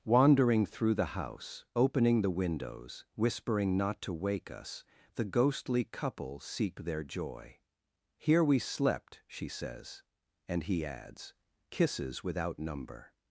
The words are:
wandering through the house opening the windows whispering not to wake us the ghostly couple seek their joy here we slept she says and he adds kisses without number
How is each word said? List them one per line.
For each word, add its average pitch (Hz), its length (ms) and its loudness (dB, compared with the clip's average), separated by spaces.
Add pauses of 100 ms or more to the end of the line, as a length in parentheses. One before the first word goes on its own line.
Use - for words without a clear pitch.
wandering 123 600 6
through 110 300 0
the 90 180 -2
house 62 520 -8 (100)
opening 120 460 4
the 98 100 2
windows 67 720 -4 (100)
whispering 107 640 2
not 101 240 0
to - 100 -6
wake 92 380 -2
us - 340 -12 (300)
the 113 120 -2
ghostly 123 580 0
couple 71 560 -6
seek - 400 -4
their 78 240 -4
joy 65 560 -8 (580)
here 165 260 4
we 143 140 4
slept - 680 -2
she - 200 -10
says 60 540 -10 (460)
and 87 160 0
he 85 200 0
adds 57 520 -10 (340)
kisses - 540 -2
without 85 340 -4
number 69 560 -8 (160)